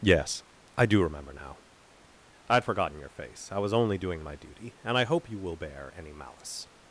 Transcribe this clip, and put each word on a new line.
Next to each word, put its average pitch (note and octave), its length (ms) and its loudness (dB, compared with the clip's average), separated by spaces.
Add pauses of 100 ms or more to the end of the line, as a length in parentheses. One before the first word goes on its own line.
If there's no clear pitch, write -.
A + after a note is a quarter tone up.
'Yes, F2 380 4 (340)
I B2 120 6
do G#2 160 6
remember D2 280 -4
now. C#2 280 -14 (880)
I'd A#2+ 160 4
forgotten F2 340 -2
your C#2 80 -12
face. - 440 -14
I G2 80 -2
was G2+ 120 0
only A2 280 4
doing F2 240 -4
my D2 120 -10
duty, G#2 480 -16
and A#2+ 140 0
I B2+ 60 4
hope D#3+ 260 -2
you G#2+ 80 -8
will F2+ 200 -6
bear C#2+ 380 -12
any D#2+ 160 -14
malice.' - 600 -14 (200)